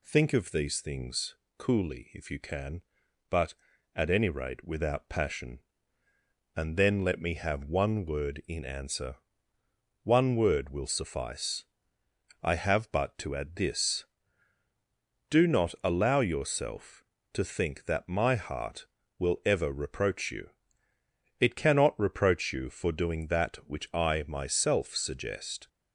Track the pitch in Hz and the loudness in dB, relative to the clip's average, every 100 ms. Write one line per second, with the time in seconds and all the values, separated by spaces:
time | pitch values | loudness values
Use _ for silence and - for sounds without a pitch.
0 | - 151 151 127 90 80 73 - - 67 | 4 4 4 2 0 -2 -2 -4 -6 -6
1 | 62 - - - _ _ - 117 85 62 | -6 -6 -8 -12 _ _ 0 0 0 -6
2 | - - - 69 - 71 69 82 _ _ | -14 -18 -10 -10 -6 -8 -6 -10 _ _
3 | _ _ _ 90 80 - _ _ _ - | _ _ _ 0 0 -4 _ _ _ -4
4 | 80 98 104 71 64 65 - 78 78 71 | 2 2 2 -2 -6 -8 -6 -2 -2 -4
5 | _ - 71 - 62 60 _ _ _ _ | _ -4 -4 -6 -10 -14 _ _ _ _
6 | _ _ _ _ _ - 80 82 101 101 | _ _ _ _ _ -6 -2 4 4 4
7 | 90 - 87 82 82 73 71 90 104 107 | 0 0 -4 -4 -4 -4 -2 0 2 0
8 | 80 76 71 71 - 82 65 69 69 - | -2 -2 -4 -6 -8 -8 -6 -8 -6 -6
9 | 65 - _ _ _ _ _ _ _ _ | -6 -10 _ _ _ _ _ _ _ _
10 | - 123 131 117 107 73 64 69 65 - | 4 4 6 4 4 4 0 -8 -6 -6
11 | - 69 60 60 - - - _ _ _ | -6 -6 -6 -8 -8 -8 -12 _ _ _
12 | _ _ _ - 82 85 98 104 113 73 | _ _ _ -4 0 0 2 2 2 -2
13 | 71 - 76 69 71 87 92 - - - | -2 -6 -6 -6 -6 -2 -2 0 -4 -4
14 | - _ _ _ _ _ _ _ _ _ | -10 _ _ _ _ _ _ _ _ _
15 | _ _ _ 151 175 123 85 - 92 87 | _ _ _ 4 6 4 2 0 0 2
16 | 110 139 107 73 69 - 58 55 - - | 2 2 2 0 -4 -6 -6 -8 -14 -20
17 | _ _ _ - 95 - 85 67 - 80 | _ _ _ -4 -4 -2 -2 -2 -4 -4
18 | - 90 120 120 - 64 55 - - _ | -2 0 2 0 -2 -6 -6 -10 -20 _
19 | _ _ 90 - - 98 78 67 73 - | _ _ 0 2 2 2 0 -2 -6 0
20 | 101 - - 55 50 _ _ _ _ _ | 0 0 -8 -8 -14 _ _ _ _ _
21 | _ _ _ _ 123 - 156 147 147 - | _ _ _ _ 0 4 4 6 6 4
22 | 101 - 98 87 - 67 64 - 87 80 | 0 4 4 4 0 -4 -8 -2 -2 0
23 | 85 80 78 85 82 - - 76 - 85 | -2 -2 0 0 0 -4 -8 -8 -4 0
24 | 82 78 73 71 67 - 147 120 - - | 2 0 -2 -6 -2 0 2 0 0 -6
25 | - 67 55 52 - - - _ _ | -6 -6 -8 -8 -10 -12 -14 _ _